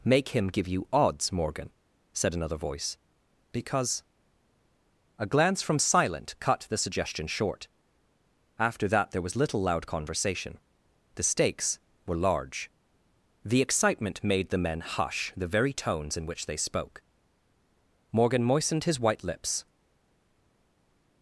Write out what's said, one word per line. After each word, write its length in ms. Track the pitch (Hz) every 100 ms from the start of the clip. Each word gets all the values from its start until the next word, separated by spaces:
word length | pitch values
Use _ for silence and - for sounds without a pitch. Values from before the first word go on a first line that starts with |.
"Make 260 | 110 131 135
him 200 | 120 95
give 180 | 104 90
you 200 | 92 -
odds, 400 | 143 120 73 -
Morgan," 400 | 92 78 76 - _ _ _ _
said 220 | - 98
another 240 | 85 80 78
voice, 400 | 76 69 - - _ _ _ _ _
"because" 520 | 120 - 135 123 - _ _ _ _ _ _ _ _ _ _ _ -
A 80 | 104
glance 340 | 143 175 190
from 160 | - 151
Silent 560 | - 180 131 76 - -
cut 260 | - - -
the 80 | 107
suggestion 500 | 104 92 85 - 80
short. 400 | - 104 - - _ _ _ _ _ _ _ _ -
After 300 | 113 - 101
that 240 | 104 -
there 100 | 95
was 140 | 87
little 260 | 110 147 113
loud 240 | 92 85
conversation. 760 | - 82 76 82 101 90 - - _ _ _ _ _
The 80 | -
stakes 560 | - - 135 - - - _ _ -
were 100 | 85
large. 540 | 95 80 67 - - _ _ _ _ _ _ _
The 160 | 104 123
excitement 640 | 131 - 208 - 101 -
made 260 | 104 95 90
the 80 | 92
men 240 | 85 80
hush 520 | - - 73 - - -
the 100 | 87
very 260 | 104 135
tones 440 | - - 82 76 85
in 80 |
which 220 | 80 82 -
they 100 | 76
spoke. 460 | - 90 67 - _ _ _ _ _ _ _ _ _ _ _
Morgan 320 | 107 117 127
moistened 420 | 120 143 - 160
his 140 | - 135
white 240 | 113 110
lips. 420 | 90 - - - - _ _ _ _ _ _ _ _ _ _ _ _ _ _ _